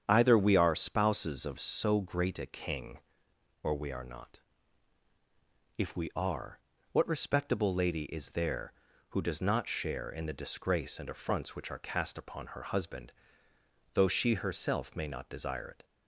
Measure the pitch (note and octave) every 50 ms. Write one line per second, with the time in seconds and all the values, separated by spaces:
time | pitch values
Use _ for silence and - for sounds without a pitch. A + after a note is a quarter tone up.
0 | _ - G#2 A2+ A#2+ B2+ A#2+ G#2+ F#2+ G#2 G2 F2+ E2+ E2+ E2 - - - _ A2
1 | G#2 G#2+ G#2 - - E2 C#2+ C#2 - D2+ - - - - - - - G#2+ G#2+ G#2
2 | F#2+ - - F2 F2+ F#2 F2+ - C#2+ - - - - - D#2 C2+ A#1+ A#1 A#1 -
3 | _ _ _ _ _ _ _ _ _ _ _ _ - D#2+ D2+ C#2+ D2 C#2+ C2 B1+
4 | B1+ B1 A#1+ A#1 A#1 - - - _ _ _ _ _ _ _ _ _ _ _ _
5 | _ _ _ _ _ _ _ _ _ _ _ _ _ _ _ - G2+ - - F2+
6 | E2 - - - F#2 F#2+ D#2+ C2 G#1 G1+ G#1 _ _ _ _ _ _ _ _ D3+
7 | E3 - D#3+ - - - - C#3+ - - B2 G#2 A2 G2 F#2 F#2 F2+ F2+ D#2 D#2+
8 | D2+ - - D#2+ D2+ - - E2+ E2+ D#2+ C2+ A#1+ A1 - _ _ _ _ _ _
9 | _ _ - G2 E2 F2 D2+ - F#2 G2 G#2+ A#2 - - - - - D#2+ C#2+ B1+
10 | A#1 A#1 - D#2+ E2 D#2 D2 - - - - - - F#2 F#2 E2 D2 - - -
11 | D2 C#2+ - - - - G#2+ E2 C#2+ - - E2+ - - C2+ C2 - - - F2+
12 | D#2+ - - C#2+ - - - - C2 - - - - - - G2+ F2+ - - B1+
13 | A#1+ A1+ - _ _ _ _ _ _ _ _ _ _ _ _ _ _ _ _ G2+
14 | F#2+ F2+ - - - A#2+ A2+ F#2 - G2 F2 - - - B2+ D#2+ C#2 - - F2+
15 | D#2 D2 C2+ B1 - _ C2+ C#2+ - C2+ C2 A#1+ G#1+ - - _ - _ _ _
16 | _